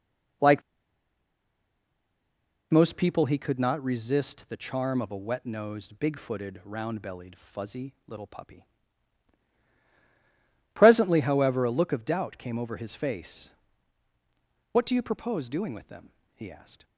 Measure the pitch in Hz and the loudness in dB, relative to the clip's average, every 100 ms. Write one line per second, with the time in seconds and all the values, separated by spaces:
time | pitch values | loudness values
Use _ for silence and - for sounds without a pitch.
0 | _ _ _ _ 143 147 _ _ _ _ | _ _ _ _ 4 4 _ _ _ _
1 | _ _ _ _ _ _ _ _ _ _ | _ _ _ _ _ _ _ _ _ _
2 | _ _ _ _ _ _ _ 156 165 - | _ _ _ _ _ _ _ 6 6 2
3 | 180 165 135 143 - 131 127 151 131 123 | 0 2 0 0 -2 -2 0 -2 -2 -4
4 | 113 143 135 - - 110 - 131 131 127 | 0 -2 -2 -12 -14 -14 -6 -4 -2 -2
5 | 104 101 101 127 123 110 107 104 - - | -4 -6 -6 -6 -4 -8 -8 -10 -12 -4
6 | 156 147 - 104 98 95 101 107 110 107 | -4 -4 -8 -6 -6 -12 -10 -6 -4 -6
7 | 101 90 92 90 - - 104 127 135 _ | -8 -10 -14 -20 -14 -10 -8 -8 -12 _
8 | - 107 101 - - 90 _ _ _ _ | -14 -12 -12 -16 -18 -20 _ _ _ _
9 | _ _ _ _ _ _ _ _ _ _ | _ _ _ _ _ _ _ _ _ _
10 | _ _ _ _ _ _ _ - 220 233 | _ _ _ _ _ _ _ 8 10 10
11 | 190 165 139 139 135 127 123 123 175 127 | 6 4 4 2 2 2 0 0 0 -2
12 | 110 175 123 - - 117 117 113 113 - | -2 -2 -4 -8 -8 -6 -6 -8 -8 -6
13 | 143 98 - - - _ _ _ _ _ | -4 -4 -10 -16 -18 _ _ _ _ _
14 | _ _ _ _ _ _ _ 240 240 247 | _ _ _ _ _ _ _ 0 2 -2
15 | 240 220 240 202 120 143 208 104 - 90 | -2 -6 -4 -4 -4 -6 -6 -8 -12 -18
16 | 87 _ _ _ 101 80 - - - | -18 _ _ _ -14 -14 -20 -20 -20